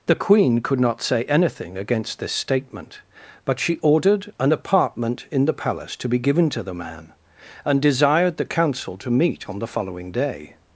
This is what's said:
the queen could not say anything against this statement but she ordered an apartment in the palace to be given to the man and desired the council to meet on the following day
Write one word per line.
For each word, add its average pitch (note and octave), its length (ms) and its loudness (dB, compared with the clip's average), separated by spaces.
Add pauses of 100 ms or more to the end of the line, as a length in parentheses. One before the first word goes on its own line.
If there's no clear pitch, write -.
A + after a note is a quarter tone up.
the E3 80 6
queen D#3 460 4
could C3 180 -2
not A#2+ 220 2
say A#2 240 0
anything A2 520 0
against A2 420 -4
this - 140 -6
statement - 680 -6 (440)
but C3 140 -2
she E3 180 -2
ordered D#3+ 600 2
an C3+ 120 4
apartment B2 800 0
in C#3 140 2
the D3+ 80 0
palace E2 440 -4
to B2 120 -6
be B2 100 2
given C#3+ 320 2
to A2+ 120 -6
the F#2 100 -8
man E2 400 -12 (500)
and C#3 180 2
desired D3 560 2
the C3+ 80 -2
council C#3+ 520 -2
to A#2+ 140 -6
meet C3 360 0
on G2 120 -8
the A#2 80 -4
following F#2 440 -6
day F#2+ 440 -6 (200)